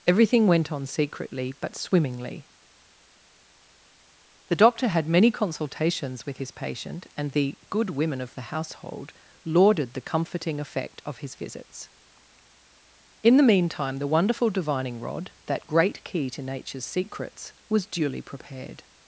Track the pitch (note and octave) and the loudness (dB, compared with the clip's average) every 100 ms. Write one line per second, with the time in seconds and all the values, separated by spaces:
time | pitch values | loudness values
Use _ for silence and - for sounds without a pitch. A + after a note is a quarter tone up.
0 | - F#3 A3 A#3+ G#3+ E3+ D#3 D3 C3+ - | 4 4 6 6 6 4 2 -4 -4 -2
1 | D3 - - C3 B2+ - - - - F3+ | -2 -4 -8 -6 -6 -6 -8 -8 0 2
2 | C#3 B2 B2 - - _ _ _ _ _ | 2 -4 -8 -10 -16 _ _ _ _ _
3 | _ _ _ _ _ _ _ _ _ _ | _ _ _ _ _ _ _ _ _ _
4 | _ _ _ _ _ E3 A3+ - A#3+ E3+ | _ _ _ _ _ 6 6 6 0 2
5 | D3+ E3+ A#3 - F#3+ D3+ D3 - E3 - | 4 6 6 4 -4 -2 -6 -2 -2 -2
6 | C3+ B2+ - C3 C3 - C3+ B2+ - D#3+ | -6 -8 -10 -8 -10 -6 -8 -8 -8 -10
7 | - - D3 D3 C#3 - _ G#3+ G3+ C#3 | -10 -6 -2 0 0 -4 _ -2 -2 0
8 | D#3+ C3 B2+ - A#2+ D#3 D#3+ - - - | -2 -2 -6 -10 -8 -6 -8 -10 -12 -12
9 | C#3 - _ _ E3 E3 G3 F3+ B2 B2 | -14 -18 _ _ 0 6 6 6 -2 -6
10 | - D#3+ E3 F3 E3+ D3 D3 C3+ B2+ - | -2 -2 -2 -4 -4 -6 -4 -6 -6 -10
11 | - - C#3 - - - - - - _ | -12 -10 -12 -10 -10 -10 -16 -18 -18 _
12 | _ _ _ _ _ _ _ _ _ _ | _ _ _ _ _ _ _ _ _ _
13 | _ _ A3+ C4 C4 G3 F3 - C3+ C3+ | _ _ 6 6 6 6 2 -2 -6 -4
14 | C#3+ D#3 G3 A#3 A3+ F#3+ D3+ C3+ B2+ A#2+ | 0 2 2 2 0 0 -2 -2 -2 -6
15 | A#2+ D3+ F3+ _ - C#3 - D#3 F#3 - | -6 -8 -10 _ -4 -4 0 2 2 -2
16 | - F3+ C3 - C3 C3+ - C3 - - | -6 -4 -4 -6 -8 -8 -8 -10 -6 -6
17 | - - B2+ - - - _ G#3+ - F3 | -6 -8 -10 -12 -20 -20 _ 0 0 -2
18 | D3 B2+ - C3+ - C3 - C3+ - _ | -2 -2 -10 -14 -14 -14 -12 -16 -20 _